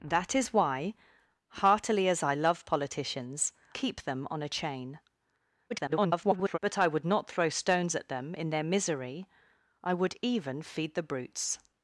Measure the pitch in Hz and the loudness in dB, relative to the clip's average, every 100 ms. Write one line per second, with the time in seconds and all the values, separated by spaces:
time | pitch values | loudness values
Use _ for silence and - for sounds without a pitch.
0 | 147 170 185 269 247 220 156 131 175 - | 2 0 2 0 2 4 4 0 -4 -8
1 | _ _ _ _ _ - 196 214 - 208 | _ _ _ _ _ 2 6 6 4 2
2 | 185 175 147 143 160 170 - 156 143 - | 4 4 2 4 2 2 0 -2 0 -4
3 | 131 135 123 143 - _ _ - 262 - | -4 -6 -8 -4 -4 _ _ -4 -4 -4
4 | - 131 143 151 147 - 156 131 127 147 | -6 -4 -4 -6 -4 -4 -6 -6 -10 -14
5 | _ _ _ _ _ _ _ 233 143 160 | _ _ _ _ _ _ _ -6 -2 2
6 | 196 170 202 185 190 165 202 - 175 151 | 4 4 2 2 0 0 -2 2 2 2
7 | 160 208 - - 165 - - 180 175 - | 2 0 0 0 0 0 2 2 2 -2
8 | - 131 139 175 160 156 156 196 185 143 | -4 -8 -6 -6 -2 -2 0 0 0 -4
9 | 127 143 190 _ _ _ _ _ 180 180 | -6 -10 -14 _ _ _ _ _ -4 0
10 | 185 - 247 240 143 135 - - 156 175 | 0 0 -2 0 -2 -6 -6 -6 -4 -4
11 | 160 135 123 - - - _ _ | -4 -6 -6 -6 -6 -6 _ _